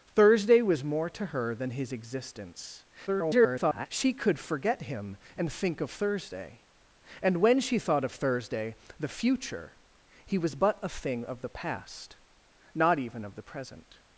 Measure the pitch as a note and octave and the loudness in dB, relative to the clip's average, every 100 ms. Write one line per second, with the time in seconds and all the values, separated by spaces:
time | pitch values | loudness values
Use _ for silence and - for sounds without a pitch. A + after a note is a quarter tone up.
0 | _ - G#3 A3+ G#3 A#3+ A3 D3+ D3 D3+ | _ 6 8 8 8 6 6 2 0 -2
1 | E3+ - G#2+ C3 A#2 A2+ B2+ B2 B2 B2 | -4 -6 -6 -2 -2 -2 -4 -4 -6 -6
2 | A2+ C3 - - F#2 E2+ - - _ - | -8 -8 -8 -14 -14 -14 -16 -18 _ -12
3 | - G3 D#3+ A#3+ A3 B2+ D#3+ - C3+ - | -4 -2 2 6 6 4 0 -2 -6 -2
4 | C4 B3+ G#3+ D3+ - D3 G3+ B3+ B2 A#2 | -2 2 0 0 -4 -2 -2 -2 -4 -6
5 | G2+ G2 - - E3+ - F#3 D3+ C#3+ - | -8 -12 -14 -6 -6 -2 -4 -2 -6 -4
6 | G#3 G3+ - F#2 F2 - _ _ _ _ | -2 -2 -6 -12 -12 -16 _ _ _ _
7 | - - F#3+ F3 A3 C4 - A#3+ - D3 | -20 -2 0 4 4 4 2 -2 2 0
8 | B2+ - C#3 B2 A2+ A#2 A2 A2+ - - | 0 -2 0 0 -2 -4 -6 -10 -20 -8
9 | C#3+ - A#3 B3+ - F2+ E2 - _ _ | -8 0 0 0 -2 -10 -12 -18 _ _
10 | _ - - F#3+ D#3+ C3+ G3 - F#3 - | _ -20 -4 -2 -2 2 0 0 -8 -6
11 | C#3+ A#2+ A#2 A#2+ B2 - E3+ G#2+ - - | -4 -4 -6 -8 -10 -8 -6 -6 -10 -18
12 | - - _ _ _ _ - D#3 E3 D#3+ | -18 -20 _ _ _ _ -12 2 4 4
13 | A#2+ A#2+ G#2 - - C#3+ C3 - - - | -2 -8 -10 -12 -12 -12 -12 -16 -20 -20
14 | _ | _